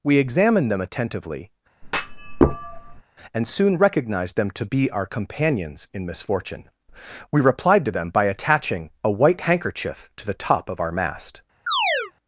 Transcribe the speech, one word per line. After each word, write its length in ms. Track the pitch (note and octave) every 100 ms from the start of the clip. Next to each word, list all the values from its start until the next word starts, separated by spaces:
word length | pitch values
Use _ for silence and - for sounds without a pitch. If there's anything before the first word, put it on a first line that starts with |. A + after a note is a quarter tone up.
We 140 | D3 C#3+
examined 540 | C3 C3 A3 G#3+ B2
them 100 | G2
attentively, 680 | F#2 - A2+ G2 E2+ C#2+ F2+ _ _ _ - - - - C6+ C6+ - C6+ C6+ - - - _ _ -
and 120 | A2+ A#2
soon 300 | - G3+ E3+
recognized 600 | G3 E3 A#2 F#2+ F#2 -
them 160 | G2+
to 120 | -
be 240 | A2 C3+ C3+
our 160 | G2+ F#2+
companions 800 | B2 G2+ - D#3 A#2+ D#2+ D2+ -
in 140 | G2+ F2+
misfortune. 640 | E2 - F#2+ - C#2 - _ _ - - - -
We 80 | D3+
replied 440 | C3 - F3 G3+ A#2+
to 60 |
them 180 | F2+ E2+
by 160 | G#2+ G#2
attaching 640 | F#2+ - D3+ - G2 D#2 _
a 80 | A2
white 300 | G#2 D3 F3+
handkerchief 720 | - F3 A2 - - C#2 - -
to 80 | G#2
the 140 | F#2+
top 300 | - A#2 -
of 80 | F2+
our 140 | E2
mast. 500 | F2 E2 D2 - - _ _ - C6 G5+ B4+ - _